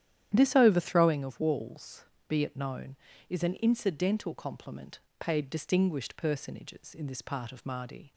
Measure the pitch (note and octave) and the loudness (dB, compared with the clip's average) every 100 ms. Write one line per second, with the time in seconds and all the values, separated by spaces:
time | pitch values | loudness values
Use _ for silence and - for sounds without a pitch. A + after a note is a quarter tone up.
0 | _ _ _ G3+ C4+ C#4 A#3+ F3 - F3 | _ _ _ 4 6 8 8 6 4 4
1 | E3+ D3 C3+ - D#3 C3 A2+ - - - | 6 4 -4 -2 0 0 -4 -14 -18 -20
2 | - _ _ D#3 C#3 C3+ C#3 C3 C3 C3+ | -20 _ _ 0 0 -2 -6 -6 -10 -16
3 | - - _ F3+ F3 F#3 A3+ A#3 G3 D3 | -20 -20 _ -2 -2 2 2 2 0 0
4 | F#3 G#3+ F3 - C#3+ A#2+ - C3+ C3+ - | 0 0 -4 -6 -8 -10 -12 -12 -14 -18
5 | _ _ - D#3 C3+ D#3+ - F3+ F#3+ D3+ | _ _ -2 -2 -2 -8 0 2 2 0
6 | - - D3+ C#3+ - C3 - - - - | -8 -4 -2 -2 -6 -12 -14 -18 -18 -10
7 | C#3+ C3 - C3+ A#2 B2 C#3 B2+ B2 A#2 | -8 -8 -8 -8 -8 -10 -8 -8 -10 -14
8 | C#3+ | -18